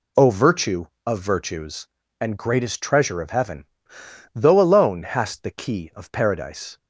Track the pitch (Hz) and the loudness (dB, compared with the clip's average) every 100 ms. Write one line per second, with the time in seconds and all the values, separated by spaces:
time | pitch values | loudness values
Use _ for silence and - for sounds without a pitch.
0 | _ - 135 98 143 175 - 87 85 _ | _ 4 4 6 2 2 -4 -6 -8 _
1 | - 107 92 92 - 82 78 - - _ | -8 -6 -2 -4 -4 -10 -10 -14 -18 _
2 | _ _ 113 104 117 123 120 - - 143 | _ _ -8 -6 -2 -2 -2 -8 0 2
3 | 139 90 80 120 120 73 _ _ _ - | 2 -4 -4 -4 -4 -8 _ _ _ -20
4 | - - _ 117 135 196 175 202 143 87 | -20 -20 _ 2 4 6 6 6 4 0
5 | 87 131 107 - 101 - - 104 80 - | -6 -4 -4 -8 -12 -10 -8 -6 -8 -16
6 | - - 110 87 69 - - - | -12 -2 -2 -2 -8 -14 -18 -18